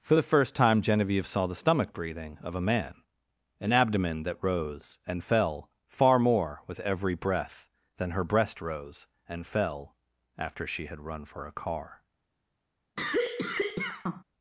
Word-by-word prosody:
For 155 - +4
the 160 - +7
first 145 -5 +3
time 110 -4 +6
Genevieve 100 -3 +2
saw 95 -2 0
the 90 0 -6
stomach 160 -4 +3
breathing 80 -2 -8
of 90 - -8
a 90 - -2
man, 110 -3 +1 0.7
an 105 +4 +1
abdomen 100 -10 +3
that 90 - -5
rose 80 -6 -3
and 90 -1 -4
fell 90 -9 +1 0.2
far 130 -1 +6
more 110 -11 +2
with - - -10
every 95 -2 -1
breath 95 +1 -3 0.3
than 90 -1 -3
her 95 +1 -1
breast 110 +4 +1
rose 75 -3 -8 0.2
and 85 0 -8
fell 70 -1 -3 0.4
after - - -6
she - - -3
had 75 - -12
run 80 -1 -9
for - - -11
a - - -14
car. - - -7
90 Hz, 150 wpm, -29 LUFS, 80-110 Hz, 0.7 s, the